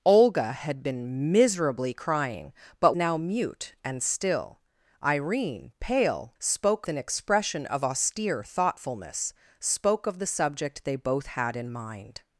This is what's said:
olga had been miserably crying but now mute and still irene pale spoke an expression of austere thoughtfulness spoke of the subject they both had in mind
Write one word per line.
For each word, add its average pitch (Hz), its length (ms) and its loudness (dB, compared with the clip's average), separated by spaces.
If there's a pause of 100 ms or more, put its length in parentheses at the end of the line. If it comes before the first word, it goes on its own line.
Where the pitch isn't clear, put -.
olga 190 480 6
had 139 300 -6
been 131 500 -2
miserably 165 600 4
crying 127 600 -4 (260)
but 160 160 8
now 170 220 2
mute 180 680 -4
and 131 180 -4
still - 600 -2 (420)
irene 147 800 -2
pale 180 580 0
spoke - 480 0
an 156 100 -4
expression 202 680 -2
of 139 180 -2
austere 139 580 -2
thoughtfulness - 920 -4 (260)
spoke - 480 0
of 180 120 -6
the 196 80 -4
subject 147 580 -4
they 139 100 -2
both 135 300 -2
had 120 320 -4
in 120 120 -6
mind 110 540 -12 (160)